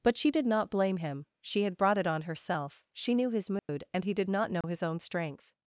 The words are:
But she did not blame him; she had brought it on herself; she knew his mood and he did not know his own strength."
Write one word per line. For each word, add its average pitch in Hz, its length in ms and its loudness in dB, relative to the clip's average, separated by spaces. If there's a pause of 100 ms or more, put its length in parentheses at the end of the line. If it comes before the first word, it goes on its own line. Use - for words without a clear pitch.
But 240 140 4
she 302 140 4
did 294 140 2
not 214 260 2
blame 190 260 2
him; 147 280 -6 (160)
she - 220 0
had 190 140 -2
brought 202 200 4
it 180 100 0
on 156 160 0
herself; 156 680 -6
she - 240 0
knew 254 140 2
his 220 200 -2
mood 190 340 -4 (100)
and 185 100 -2
he 196 100 -2
did 190 160 0
not 196 220 0
know 170 160 -2
his 170 160 -4
own 165 160 -4
strength." 165 540 -8 (160)